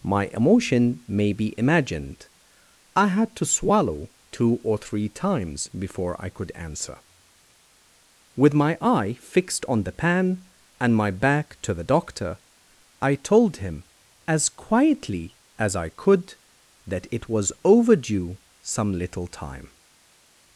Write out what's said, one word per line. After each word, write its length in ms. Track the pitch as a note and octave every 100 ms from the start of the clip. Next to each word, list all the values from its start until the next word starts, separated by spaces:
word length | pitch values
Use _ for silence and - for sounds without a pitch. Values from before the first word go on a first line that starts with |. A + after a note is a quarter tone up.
My 240 | - G2+ G2
emotion 680 | - C3 A#3 A#3 B2 A#2+ A#2+ -
may 260 | G#2 G#2
be 200 | G2+ G#2+ -
imagined! 680 | B2 E3+ C3 D#2+ C#2+ - - _ _ _ _ _ _
I 120 | - G3+
had 280 | F#3+ A3+ -
to 80 |
swallow 640 | E3+ - - G#3 C3 D2+ F2+ _ _
two 280 | - A#2 A#2
or 140 | - G#2+
three 320 | - G#2 G#2
times 580 | - F#3+ E3+ E2+ C#2+ -
before 460 | F#2 F#2+ - F2+ F2
I 100 | F#2+
could 220 | - E2
answer. 440 | - E2 D2+ - - _ _ _ _ _ _ _ _ _ _ _ _ _
With 180 | - D3
my 240 | D3 D3 E3
eye 320 | A3+ G#3 G2+
fixed 520 | B2+ - F#3 F#3 - -
on 160 | A#2
the 80 | F2+
pan 520 | - E3+ F3+ F#3 F#3 - _ _ _
and 160 | B2
my 160 | A2+ G#2
back 460 | F#2 C3 D3 D3+ -
to 120 | -
the 100 | E2+
doctor, 560 | E2 D3+ - - F#2 E2+ _ _ _ _ _ _
I 140 | C3+ C#3
told 420 | - G#3+ A3+ -
him 260 | F#2+ D2+ - _ _ _ -
as 240 | D#3+ -
quietly 880 | - - A3+ D#4 C#4+ - F#2 E2 _ _ -
as 180 | G#2+ F2+
I 140 | E2
could 460 | - - G3 F3+ - _ _ _ _ -
that 200 | F#2+ -
it 160 | A2+ -
was 240 | A2 G2 -
overdue 720 | F3 A3+ A#3 G3+ A#2 G2+ F2 F#2+ _ _
some 300 | - - G#2
little 360 | F2+ F2+ - F2
time. 440 | - C#2+ C2+ - _ _ _ _ _ _ _ _